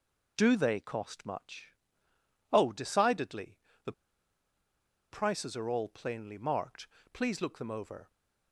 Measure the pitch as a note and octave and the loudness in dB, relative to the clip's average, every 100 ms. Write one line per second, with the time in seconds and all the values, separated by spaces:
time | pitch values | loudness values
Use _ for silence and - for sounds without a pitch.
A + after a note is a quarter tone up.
0 | _ _ _ - A3 A#3+ C3 G#2 - A#2 | _ _ _ 4 4 6 2 0 -4 -6
1 | G#2 - - F#2+ - - - _ _ _ | -6 -10 -10 -10 -12 -18 -18 _ _ _
2 | _ _ _ _ _ - C3+ G#2 B2 G#3 | _ _ _ _ _ 6 6 0 0 4
3 | A3 G#3+ B2+ G#2+ F#2+ - _ _ - - | 4 2 -4 -8 -12 -18 _ _ -12 -12
4 | _ _ _ _ _ _ _ _ _ _ | _ _ _ _ _ _ _ _ _ _
5 | _ - G#3+ G3 C3+ A#2 A2+ A#2+ G#2+ - | _ -2 -2 -2 -6 -6 -2 -2 -4 -6
6 | B2+ A2+ G#2 G#2 C#3+ C3 - - - _ | -8 -6 -10 -6 -2 -2 -2 -12 -20 _
7 | _ - B3 F#3+ D#3 - A#2 A2 G2+ F#2+ | _ -4 -2 -2 -6 -6 -6 -6 -8 -14
8 | - _ _ _ _ | -18 _ _ _ _